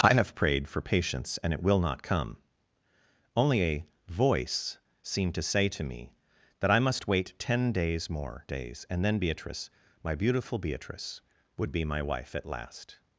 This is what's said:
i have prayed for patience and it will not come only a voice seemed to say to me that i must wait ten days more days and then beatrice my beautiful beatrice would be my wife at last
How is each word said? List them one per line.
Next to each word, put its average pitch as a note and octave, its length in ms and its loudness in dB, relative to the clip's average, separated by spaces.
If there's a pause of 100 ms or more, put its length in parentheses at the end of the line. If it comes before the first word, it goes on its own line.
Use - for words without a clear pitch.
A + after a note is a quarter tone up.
i A#2+ 120 6
have A#2 180 4
prayed C#2+ 340 2
for - 140 -6
patience - 600 -2
and E2 100 2
it D2+ 80 -2
will F#2+ 180 4
not D2+ 220 0
come C2+ 360 -2 (1000)
only B2 260 4
a D#2 220 0 (220)
voice F2+ 720 0 (240)
seemed F#2 320 -2
to F2 60 0
say G2+ 280 2
to - 140 -6
me B1 280 -8 (480)
that G2 120 2
i G#2+ 80 6
must C3 280 0
wait F#2 300 2
ten B2 340 0
days E2+ 380 0
more C#2 380 -6
days B1 420 -8
and F2+ 140 0
then G#2+ 140 2
beatrice D#2+ 520 -4 (340)
my D#2+ 100 -2
beautiful A#2 440 0
beatrice - 640 -6 (360)
would D2 140 -2
be D#2+ 120 0
my D2+ 180 0
wife C#2 340 -4
at C#2 100 -4
last - 540 -10 (180)